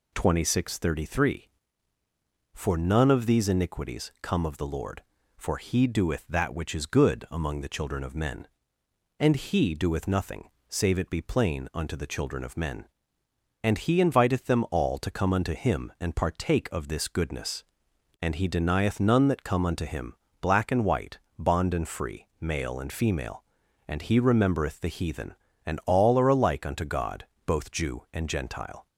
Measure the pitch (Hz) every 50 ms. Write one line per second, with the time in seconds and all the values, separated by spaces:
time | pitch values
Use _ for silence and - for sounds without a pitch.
0 | _ _ _ - - 98 85 85 82 - - 92 87 - - - - 87 80 76
1 | 78 - - 135 143 127 - - - _ _ _ _ _ _ _ _ _ _ _
2 | _ _ _ _ _ _ _ _ _ _ _ - - 104 90 80 85 90 101 117
3 | 131 139 139 127 113 110 117 117 101 101 95 92 90 80 - - 71 65 60 55
4 | - - _ _ - - 95 87 82 80 71 - 73 71 69 67 57 50 50 -
5 | _ _ _ _ _ _ _ - - - 73 - - - - 120 131 127 110 110
6 | 95 82 73 - - - 76 85 87 64 64 82 82 - - 80 76 - - 131
7 | 147 101 67 58 - - 71 82 80 73 73 71 69 69 - - 78 69 71 67
8 | 67 65 67 78 78 71 57 - - _ _ _ _ _ _ _ _ _ _ _
9 | _ _ _ _ 139 151 151 135 - - - 202 151 90 78 76 92 85 80 76
10 | - - 95 95 - - 55 50 - - _ _ _ _ - - 110 98 92 90
11 | 90 _ - 82 - - - 127 120 87 71 67 65 64 - 85 80 69 - 69
12 | 73 - - - 71 65 71 65 64 62 - 82 82 71 62 55 - _ _ _
13 | _ _ _ _ _ _ _ _ _ _ _ _ - 113 107 - - - 165 180
14 | 185 170 139 127 120 123 131 123 _ - 127 120 113 - - 85 73 65 67 71
15 | - - - - 98 95 95 92 85 - 78 - - 131 95 67 62 60 - _
16 | 90 85 - - 87 82 - - - - 160 120 - - - 87 73 69 78 73
17 | - - _ 92 82 69 - 60 - - - - _ _ _ _ _ _ _ _
18 | _ _ _ _ - 82 76 80 95 87 85 87 82 87 90 95 101 104 - -
19 | 98 104 120 131 139 139 131 - _ - 101 90 90 87 82 - 85 76 82 71
20 | 60 58 - _ _ _ _ _ - 90 95 104 110 - 131 123 110 92 78 58
21 | 50 - - - _ _ _ - 80 87 87 87 92 92 87 85 82 - - -
22 | 71 58 - - - _ _ _ 85 80 78 71 65 62 64 65 65 69 - -
23 | 120 110 95 76 60 55 - - _ _ _ _ _ _ _ _ _ - 78 76
24 | - - 110 123 123 127 120 113 104 92 87 78 76 73 - - - 85 - -
25 | 92 80 73 - 52 50 - _ _ _ _ _ _ - 80 - - - 90 95
26 | 101 117 123 127 127 135 139 131 120 90 73 - - 76 73 - 85 71 76 69
27 | 57 52 50 - - _ _ _ _ - 82 76 - - - - 82 71 62 65
28 | _ _ - 80 80 76 - 73 65 - - - - - - - - _ _